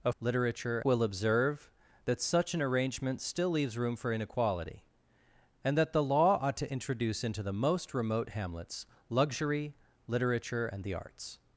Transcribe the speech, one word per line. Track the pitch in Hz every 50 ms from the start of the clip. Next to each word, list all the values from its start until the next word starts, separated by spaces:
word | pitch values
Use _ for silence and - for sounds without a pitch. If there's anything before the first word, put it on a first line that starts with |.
| -
A | 123 120 _
literature | 110 120 123 127 123 120 113 - - 123 117 113 -
will | 135 123 117
observe | 117 104 98 92 104 110 110 117 127 143 147 147 - - _ _ _ _ _ _ _
that | - 123 -
such | - - - 170 175 - -
an | 165
arrangement | 143 131 127 127 131 131 131 - 139 131 131 120
still | - - - - 175 185
leaves | 170 151 143 123 107
room | 120 120 120 120
for | - - 123
inequality, | 113 110 107 - - 127 117 107 95 87 80 - - - _ _ _ _ _ _ _ _ _ _ _ _ _ _ _ _ -
and | 135 143
that | 151 160 160
the | - 156
law | 147 135 139 147 160 185 202 180
ought | 135 139 135
to | - 147 -
introduce | 135 127 - - 131 113 120 110 107 - -
into | 113 104 -
the | 101 98
most | 98 101 123 147 180 175 - -
remote | - 127 113 110 110 113 113 -
hamlets | - 110 101 90 85 82 85 - - - - _ - _ _ _
luxury, | - 123 147 151 120 - 160 147 147 147 147 147 147 _ _ _ _ _ _
literature, | - 113 123 127 123 120 117 - - 123 117 117
and | 113 - 98 90
the | 98 90
arts. | - - - _ - - - - _ _ _ _